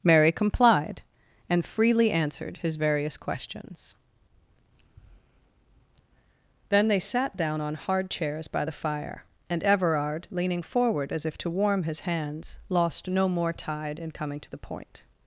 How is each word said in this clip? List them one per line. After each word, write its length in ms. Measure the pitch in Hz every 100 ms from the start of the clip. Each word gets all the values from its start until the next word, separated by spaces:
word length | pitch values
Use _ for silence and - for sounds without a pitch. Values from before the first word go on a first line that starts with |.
Mary 280 | 175 160 156
complied, 680 | - 208 - 247 170 151 - _ _ _ _ _
and 160 | 175
freely 460 | - - 226 226 226
answered 480 | 165 151 - - 180
his 140 | 170
various 420 | 156 151 147 147 -
questions. 800 | - 156 - - - 175 - - _ _ _ _ _ _ _ _ _ - - - _ _ _ _ _ _ _ _ _ _ _ _ _ _ _
Then 180 | 202 220
they 120 | 196
sat 360 | - - 262
down 240 | 180 160 151
on 160 | 151
hard 340 | 151 - 190 185
chairs 380 | - 151 151 160
by 160 | 151
the 80 | 151
fire, 540 | 151 156 147 139 - - _ _
and 140 | 170
Everard, 640 | 196 202 175 156 147 156 -
leaning 320 | 175 180 175
forward 540 | - 247 247 165 139
as 120 | 160
if 120 | 156 -
to 120 | 170
warm 340 | 175 208 196
his 180 | 160 151
hands, 580 | - 170 147 151 - - -
lost 400 | 180 170 - -
no 220 | 185 190
more 240 | 180 170
tide 440 | 165 - 151 151 151
in 140 | 165
coming 300 | - 147 147
to 100 | -
the 60 | 147
point. 460 | - - - - _ _